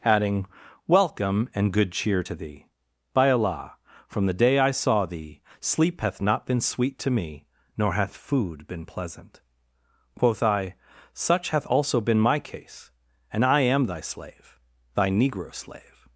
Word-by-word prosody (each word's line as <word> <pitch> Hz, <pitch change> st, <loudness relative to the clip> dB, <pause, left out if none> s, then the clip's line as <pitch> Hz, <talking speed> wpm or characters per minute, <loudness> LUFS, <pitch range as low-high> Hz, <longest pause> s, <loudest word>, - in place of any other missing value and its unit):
adding, 105 Hz, -3 st, +2 dB, 0.4 s
"Welcome 125 Hz, -, +3 dB
and 100 Hz, 0 st, +1 dB
good 105 Hz, -2 st, +2 dB
cheer 95 Hz, 0 st, 0 dB
to -, -, -7 dB
thee! 75 Hz, -3 st, -13 dB, 0.5 s
By 130 Hz, +1 st, +5 dB
Allah, 110 Hz, -9 st, -1 dB, 0.3 s
from 100 Hz, -, -2 dB
the 95 Hz, -, +1 dB
day 125 Hz, +8 st, +4 dB
I 135 Hz, 0 st, +4 dB
saw 110 Hz, -6 st, +2 dB
thee 80 Hz, -4 st, -12 dB, 0.2 s
sleep 170 Hz, +2 st, +1 dB
hath 110 Hz, -3 st, -3 dB
not 105 Hz, +2 st, +1 dB
been 125 Hz, -2 st, 0 dB
sweet 130 Hz, +3 st, -1 dB
to 135 Hz, -, -1 dB
me 80 Hz, -, -3 dB, 0.3 s
nor 105 Hz, -3 st, +1 dB
hath 100 Hz, 0 st, -1 dB
food 90 Hz, -, -3 dB
been 85 Hz, -2 st, -9 dB
pleasant." 85 Hz, -1 st, -11 dB, 0.8 s
Quoth 115 Hz, -4 st, +2 dB
I, 100 Hz, -4 st, 0 dB, 0.4 s
"Such 175 Hz, +1 st, +1 dB
hath 150 Hz, -2 st, 0 dB
also 140 Hz, -4 st, +2 dB
been 110 Hz, 0 st, +2 dB
my 120 Hz, +7 st, +4 dB
case: -, -, -15 dB, 0.4 s
and 110 Hz, +3 st, +1 dB
I 135 Hz, +3 st, +5 dB
am 135 Hz, +1 st, +3 dB
thy 90 Hz, -8 st, -6 dB
slave, -, -, -11 dB, 0.4 s
thy 95 Hz, -1 st, +2 dB
negro 100 Hz, -1 st, 0 dB
slave." -, -, -13 dB
105 Hz, 160 wpm, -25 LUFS, 95-130 Hz, 0.8 s, By